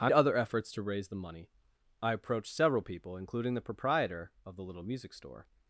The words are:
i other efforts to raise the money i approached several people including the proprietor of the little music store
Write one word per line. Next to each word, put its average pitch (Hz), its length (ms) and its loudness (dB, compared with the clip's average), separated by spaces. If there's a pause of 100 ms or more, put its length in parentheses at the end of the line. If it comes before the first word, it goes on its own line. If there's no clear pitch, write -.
i 120 100 6
other 139 260 8
efforts 117 360 0
to 107 100 -6
raise 101 260 -2
the 101 60 -8
money 87 340 -8 (540)
i 113 100 2
approached 110 400 -2
several 143 300 4
people 90 340 -8
including 117 380 -2
the 117 80 -2
proprietor 110 680 -2 (140)
of 95 100 -12
the 95 80 -10
little 87 200 -10
music 120 280 -8
store - 360 -16 (220)